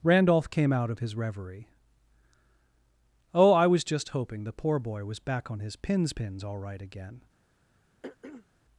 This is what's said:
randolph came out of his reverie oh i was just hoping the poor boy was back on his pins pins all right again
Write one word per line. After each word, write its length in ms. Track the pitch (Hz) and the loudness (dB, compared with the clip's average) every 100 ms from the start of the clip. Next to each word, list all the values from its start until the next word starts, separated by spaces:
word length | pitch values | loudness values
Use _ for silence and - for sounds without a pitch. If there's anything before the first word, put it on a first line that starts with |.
randolph 460 | 160 185 185 165 - | 6 6 6 4 2
came 240 | - 143 | 0 2
out 160 | 127 117 | 2 -2
of 80 | 117 | -4
his 160 | 117 | -6
reverie 540 | 107 113 101 92 95 110 _ _ _ _ _ _ _ _ _ _ _ _ _ _ _ _ | -4 -6 -6 -12 -16 -20 _ _ _ _ _ _ _ _ _ _ _ _ _ _ _ _
oh 160 | 170 196 | 6 8
i 140 | 175 180 | 8 6
was 160 | 175 | 4
just 260 | - 151 - | 2 -4 -2
hoping 360 | 139 120 110 | -6 -4 -6
the 80 | 107 | -8
poor 260 | - 156 151 | -4 -2 -2
boy 260 | 117 104 | -2 -8
was 140 | 101 107 | -8 -8
back 320 | - 127 - | -6 -6 -6
on 80 | 107 | -8
his 160 | 104 | -8
pins 360 | - - 196 160 | -8 -2 0 0
pins 320 | - 107 95 | -2 -8 -8
all 160 | 101 101 | -10 -10
right 240 | 98 98 | -10 -12
again 420 | 98 101 95 120 _ _ _ _ _ _ _ _ 359 480 - 269 _ _ _ | -14 -14 -14 -16 _ _ _ _ _ _ _ _ -16 -16 -18 -18 _ _ _